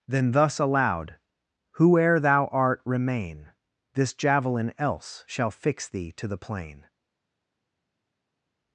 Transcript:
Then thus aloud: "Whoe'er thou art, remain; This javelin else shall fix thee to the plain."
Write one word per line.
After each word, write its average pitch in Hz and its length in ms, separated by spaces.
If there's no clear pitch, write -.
Then 127 240
thus 143 280
aloud: 127 580
"Whoe'er 165 460
thou 143 280
art, 127 380
remain; 120 640
This 135 200
javelin 127 680
else - 460
shall 113 260
fix - 380
thee 85 240
to - 160
the 98 80
plain." 78 500